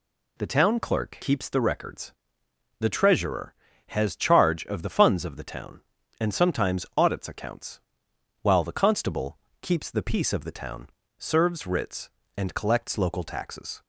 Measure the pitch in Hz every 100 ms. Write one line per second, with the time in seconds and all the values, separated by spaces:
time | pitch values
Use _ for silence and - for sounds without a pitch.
0 | _ _ _ _ 101 131 180 233 - 76
1 | 60 - - 139 - 135 113 78 - -
2 | - _ _ _ _ _ _ _ 110 -
3 | 202 151 85 58 50 _ _ _ _ 107
4 | 107 - - 170 85 82 - 95 90 -
5 | 196 90 80 71 - 69 52 - _ _
6 | _ _ 107 - 180 135 95 92 - -
7 | 170 90 - - 60 50 - - _ _
8 | _ _ _ _ 104 92 80 - 208 214
9 | - 76 67 - _ _ - 170 - 110
10 | - 214 143 - 82 - 62 58 60 _
11 | _ _ - 160 175 170 92 87 - -
12 | - _ _ - 95 - 104 120 - -
13 | 90 92 85 - - - - -